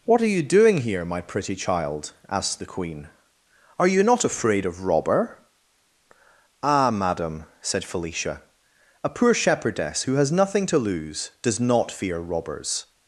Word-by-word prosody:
"What 235 0 +5
are 225 - +3
you 195 -5 +2
doing 195 +5 +6
here, 95 -8 -3
my 85 +1 -5
pretty 100 +2 -5
child?" 75 -4 -3
asked - - -1
the - - -11
Queen. 80 -4 -9 0.7
"Are 180 - +5
you 190 +1 +5
not 240 +2 +5
afraid 110 - +1
of 90 +1 -6
robber?" 95 - +1 1.2
"Ah! 140 -2 +4
madam," 85 -7 -3 0.2
said - - -1
Felicia, 85 -3 -5 0.6
"a - - -1
poor 240 -1 +4
shepherdess - - 0
who 130 - -1
has 145 0 +3
nothing 195 +3 +2
to 170 - +3
lose 85 - -4
does 120 -1 0
not 120 -1 +2
fear 90 -4 -5
robbers." 85 -1 -4
110 Hz, 150 wpm, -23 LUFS, -, 1.2 s, doing